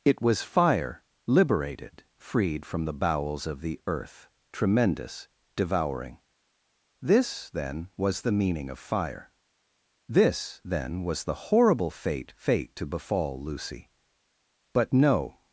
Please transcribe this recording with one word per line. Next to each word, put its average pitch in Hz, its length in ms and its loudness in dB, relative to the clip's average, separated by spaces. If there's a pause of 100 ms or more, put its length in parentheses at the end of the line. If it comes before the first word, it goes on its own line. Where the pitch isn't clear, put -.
It 139 160 2
was 117 220 2
fire, 113 640 0 (240)
liberated, 113 760 0 (140)
freed 82 480 -2
from 82 200 -4
the 78 120 -6
bowels 73 480 -2
of 71 160 -6
the 80 240 -6
earth, 73 440 -8 (220)
tremendous, 95 760 0 (280)
devouring. 76 640 -2 (880)
This, 208 500 0
then, 76 440 -6
was 95 240 0
the 120 100 0
meaning 92 400 0
of 64 80 -12
fire. 78 520 -6 (760)
This, 135 560 2
then, 85 380 -4
was 85 220 -4
the - 260 -6
horrible 185 400 4
fate - 440 -6
fate 87 420 -2
to 80 100 -6
befall 71 560 -4
Lucy. 71 480 -10 (840)
But 120 200 2
no! 127 460 4 (140)